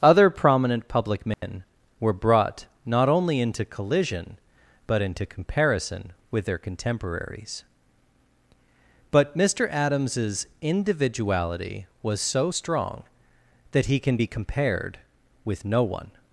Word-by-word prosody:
Other 185 +6 +10
prominent 130 -7 +3
public 105 -3 -1
men 105 -2 -6 0.4
were 110 -1 +2
brought 110 +2 +3 0.2
not 120 +3 +3
only 160 -1 +3
into 115 -2 -1
collision 105 - -3 0.5
but 110 -2 +1
into 95 0 -4
comparison 105 - -1 0.2
with 110 -5 -2
their 95 - -2
contemporaries. 105 +2 -7 1.5
But 145 0 +5
Mister 200 +6 +3
Adams's 135 - -1
individuality 110 - -1
was 105 -3 -2
so 135 +6 +1
strong 165 -2 -3 0.7
that 135 - +3
he 135 +1 +2
can 130 -2 0
be 115 -1 +1
compared 120 +1 -3 0.5
with 100 -3 -5
no 115 +5 +2
one. 100 - -7
115 Hz, 115 wpm, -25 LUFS, 105-145 Hz, 1.5 s, Other